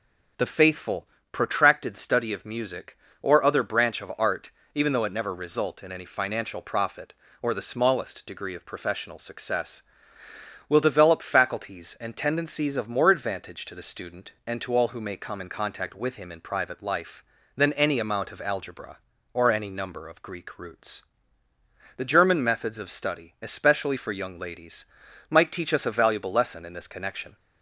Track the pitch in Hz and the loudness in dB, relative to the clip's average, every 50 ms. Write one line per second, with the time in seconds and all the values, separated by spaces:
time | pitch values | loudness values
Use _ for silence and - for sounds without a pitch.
0 | _ _ _ _ _ _ _ - 123 - - - 156 160 151 - - 117 101 85 | _ _ _ _ _ _ _ -2 -2 -2 6 6 6 6 6 0 -4 -4 -4 -4
1 | - _ _ _ _ _ - - 120 - - - 151 147 147 - - 120 101 - | -6 _ _ _ _ _ -2 -2 -2 0 4 8 8 8 8 6 -2 -8 -8 -8
2 | - - 131 123 117 110 104 92 _ 107 110 117 113 95 87 90 - - - _ | -2 0 0 2 2 0 -6 -6 _ -8 -6 -6 -6 -6 -10 -12 -14 -16 -20 _
3 | _ _ _ _ - 135 147 147 - 143 143 139 117 - 110 113 120 117 110 - | _ _ _ _ 4 6 6 6 6 6 4 4 0 2 2 2 2 2 0 -6
4 | 104 90 - - 110 104 95 - - - _ _ _ _ _ 147 147 151 139 123 | -8 -8 -2 0 0 0 0 -2 -8 -18 _ _ _ _ _ 0 0 2 2 2
5 | 110 101 92 110 107 101 92 87 90 85 - 117 107 90 - - - 92 92 90 | 0 0 -2 -2 -4 -4 -6 -6 -8 -6 -4 -2 -2 -2 -4 -8 -12 -12 -10 -12
6 | 90 - - - 98 101 107 113 113 - - 98 - - - 104 101 92 - - | -12 -10 -4 -4 -4 -2 -2 -4 -4 -4 -8 -10 -10 -2 0 0 0 0 -2 -12
7 | 82 _ - _ _ _ _ _ - 120 110 95 - - - 120 123 127 131 120 | -16 _ -18 _ _ _ _ _ -4 -2 -2 -2 -4 -6 -2 2 4 4 4 2
8 | 92 - - - - - 98 - 101 95 90 87 _ - - 101 - 110 101 - | -2 -8 -12 -16 -14 -14 -12 -8 -8 -8 -8 -10 _ -12 -12 -6 -4 -4 -4 -4
9 | - - 82 87 - - - - - - 101 87 82 - - - _ _ _ _ | -6 -12 -14 -14 -14 -14 -12 -12 -6 -4 -4 -4 -4 -6 -12 -14 _ _ _ _
10 | _ _ - - - - - - - - - - _ _ 147 151 135 156 127 147 | _ _ -20 -20 -20 -20 -20 -18 -18 -20 -20 -20 _ _ 4 6 6 6 6 8
11 | 151 160 165 - - - - 131 127 - 120 107 - - 98 90 85 - - _ | 8 8 8 4 2 4 6 6 6 6 0 -8 -6 -10 -14 -14 -14 -16 -12 _
12 | 120 113 113 - - 147 156 165 165 156 - - 151 143 139 135 110 107 120 123 | -10 -8 -6 -2 -2 0 0 0 -4 -6 -4 -2 -2 0 0 -2 -4 -2 2 4
13 | 151 185 190 147 - 117 98 90 - - 87 - - - - 90 90 - - - | 6 6 6 4 0 -4 -4 -4 -8 -12 -14 -12 -12 -12 -12 -10 -10 -10 -10 -10
14 | 95 85 85 90 95 - _ _ _ 113 120 117 - 127 120 123 120 113 117 117 | -10 -10 -12 -14 -16 -18 _ _ _ -8 -6 -6 -2 0 2 2 2 2 0 -6
15 | 110 104 98 - - - 104 98 92 90 - - 104 104 - - 95 90 - 95 | -6 -6 -6 -8 -8 -8 -8 -8 -8 -10 -6 -4 -4 -4 -4 -6 -8 -8 -6 -6
16 | 113 131 - - 95 90 82 82 - - 101 98 90 87 87 _ 101 101 98 87 | -6 -6 -6 -8 -14 -14 -14 -14 -8 -6 -4 -4 -4 -6 -8 _ -4 -4 -4 -4
17 | 82 - - - _ _ _ _ _ _ _ - 143 143 147 143 147 151 147 120 | -4 -10 -18 -20 _ _ _ _ _ _ _ 2 2 2 4 2 2 2 2 0
18 | 107 107 104 101 95 - - - - 101 101 98 - 90 85 - 73 69 73 _ | -2 -2 -2 -2 -4 -6 -8 -6 -4 -4 -4 -4 -6 -10 -14 -14 -14 -16 -16 _
19 | _ _ _ _ _ _ _ 127 123 120 110 107 107 101 95 98 98 92 85 82 | _ _ _ _ _ _ _ 2 4 4 4 2 -2 -6 -6 -6 -8 -6 -8 -12
20 | 80 80 85 - - - 92 87 85 - - - 90 85 - _ - - - - | -12 -12 -16 -14 -12 -12 -12 -12 -12 -14 -14 -12 -14 -14 -14 _ -14 -14 -14 -14
21 | _ _ _ _ _ _ _ _ _ _ _ _ _ _ _ _ - - _ - | _ _ _ _ _ _ _ _ _ _ _ _ _ _ _ _ -20 -20 _ -8
22 | 131 123 139 165 180 190 180 160 127 117 113 - - 113 110 107 98 - - - | -6 4 6 6 8 8 4 4 2 0 0 0 -2 -6 -6 -6 -10 -10 -10 -6
23 | - 98 87 82 82 82 _ _ 110 - - - - 147 147 - - 143 139 123 | -4 -4 -6 -6 -10 -20 _ _ -10 -10 -8 4 4 4 4 6 2 -2 -2 -2
24 | - 113 101 95 95 95 92 85 90 87 85 - 82 82 - - - _ _ _ | -4 -6 -4 -4 -6 -8 -8 -10 -10 -10 -10 -12 -14 -14 -14 -14 -16 _ _ _
25 | - - - - - _ 156 156 170 - - 175 165 - 160 139 - 123 104 113 | -20 -20 -20 -20 -10 _ 4 4 6 6 -2 -4 0 0 0 0 0 0 2 4
26 | 113 113 110 104 95 95 95 117 123 - - 85 82 85 90 87 - - - 92 | 4 4 4 0 -4 0 2 2 2 2 -4 -10 -12 -10 -10 -10 -12 -10 -10 -8
27 | 92 98 - - - - - _ _ _ _ _ | -8 -6 -8 -8 -12 -12 -16 _ _ _ _ _